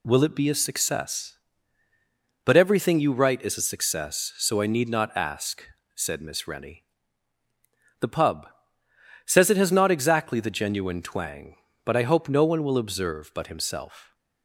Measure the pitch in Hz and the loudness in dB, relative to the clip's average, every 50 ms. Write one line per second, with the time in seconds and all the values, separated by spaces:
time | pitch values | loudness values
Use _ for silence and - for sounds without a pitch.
0 | _ 113 120 131 147 156 147 - 143 147 147 - - - 123 - - - 147 - | _ 4 4 4 4 2 0 -2 -2 -2 0 -2 -4 -4 -4 -4 -4 -2 -2 -4
1 | 139 - - - - - - _ _ _ _ _ _ _ _ _ _ _ _ _ | -6 -6 -10 -10 -10 -12 -18 _ _ _ _ _ _ _ _ _ _ _ _ _
2 | _ _ _ _ _ _ _ _ _ - 127 165 185 185 208 185 - 185 170 156 | _ _ _ _ _ _ _ _ _ 6 6 6 6 6 4 2 2 2 2 2
3 | 147 147 131 117 135 135 131 120 - 101 - - - - - - - - - 80 | 2 2 2 2 2 2 2 0 -4 -6 -4 -4 -6 -6 -4 -4 -4 -4 -4 -4
4 | 76 73 - - - - - - - - 113 104 104 107 110 120 123 117 117 113 | -6 -6 -8 -8 -8 -10 -8 -6 -4 -2 0 0 0 2 0 0 0 0 0 0
5 | 110 107 - 95 85 76 71 - - - - - - - - _ _ _ _ - | 0 0 -2 -4 -4 -4 -4 -8 -8 -10 -10 -10 -16 -20 -20 _ _ _ _ -8
6 | - - 82 73 80 78 76 - - 82 78 69 71 69 80 _ _ _ _ _ | -6 -6 -6 -6 -8 -10 -10 -10 -8 -8 -12 -12 -12 -16 -20 _ _ _ _ _
7 | _ _ _ _ _ _ _ _ _ _ _ _ _ _ _ _ _ _ _ _ | _ _ _ _ _ _ _ _ _ _ _ _ _ _ _ _ _ _ _ _
8 | - 113 - 160 156 123 87 78 - - _ _ _ _ _ _ _ _ _ _ | -8 -6 0 2 2 2 0 -2 -14 -20 _ _ _ _ _ _ _ _ _ _
9 | _ - - - _ - - 180 185 185 214 185 196 170 180 190 190 190 180 147 | _ -20 -20 -18 _ 4 6 6 6 6 4 2 4 4 4 4 4 4 2 0
10 | 123 156 165 156 - - 127 117 107 113 - - 107 101 104 101 95 92 87 87 | 2 2 2 2 2 -2 -4 -4 -4 -4 -4 -2 -2 -2 -2 -2 -2 -2 -4 -6
11 | 85 - - 98 87 76 71 71 73 76 - _ _ _ _ _ _ - 113 120 | -8 -6 -6 -6 -6 -6 -10 -14 -18 -20 -20 _ _ _ _ _ _ -2 0 0
12 | 120 120 165 160 - - 135 143 156 160 165 165 151 139 135 127 113 101 95 92 | 2 2 0 0 0 0 2 2 2 2 2 -2 -2 0 0 0 -2 -2 -4 -4
13 | 95 85 78 76 76 - _ 85 80 - 85 78 - - - 73 67 73 - - | -4 -4 -4 -6 -12 -10 _ -10 -10 -8 -8 -8 -8 -6 -6 -8 -10 -12 -18 -20
14 | - _ _ _ _ _ _ _ | -20 _ _ _ _ _ _ _